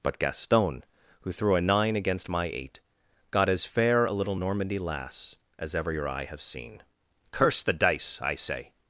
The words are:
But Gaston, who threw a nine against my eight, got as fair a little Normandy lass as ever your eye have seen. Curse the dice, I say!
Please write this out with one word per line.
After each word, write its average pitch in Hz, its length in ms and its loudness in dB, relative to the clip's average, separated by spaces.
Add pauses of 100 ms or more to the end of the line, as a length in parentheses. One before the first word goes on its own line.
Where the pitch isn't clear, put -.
But 69 160 -2
Gaston, 73 640 2 (380)
who 95 100 -6
threw 101 240 2
a 87 60 4
nine 104 340 4
against 95 340 -2
my 87 160 -2
eight, 67 340 -10 (500)
got 98 200 4
as 95 160 0
fair 120 400 2
a 95 80 0
little 98 240 -2
Normandy 95 440 -2
lass 76 580 -6 (220)
as 78 160 -6
ever 82 180 -2
your 78 180 -2
eye 69 180 -4
have 78 160 -10
seen. - 400 -8 (500)
Curse - 320 4
the 95 100 2
dice, 85 480 2
I 73 140 -2
say! - 360 -6 (180)